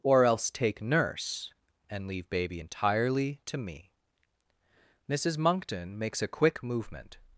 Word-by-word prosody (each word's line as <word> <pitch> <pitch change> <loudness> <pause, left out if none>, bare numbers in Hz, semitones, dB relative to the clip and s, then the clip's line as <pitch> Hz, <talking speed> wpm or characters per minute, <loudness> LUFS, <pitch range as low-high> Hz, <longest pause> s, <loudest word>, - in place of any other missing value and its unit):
Or 130 -2 +8
else 115 -1 +4
take 110 -6 -1
nurse, 150 +9 0 0.4
and 100 -2 -7
leave 95 -2 -7
baby 90 -1 -2
entirely 120 - 0
to 155 - -4
me." 95 - -10 1.2
Missus 150 +3 +1
Monkton 155 - 0
makes 110 -1 -2
a - - -1
quick 155 -2 +3
movement. 110 - -7
115 Hz, 130 wpm, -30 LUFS, 95-140 Hz, 1.2 s, Or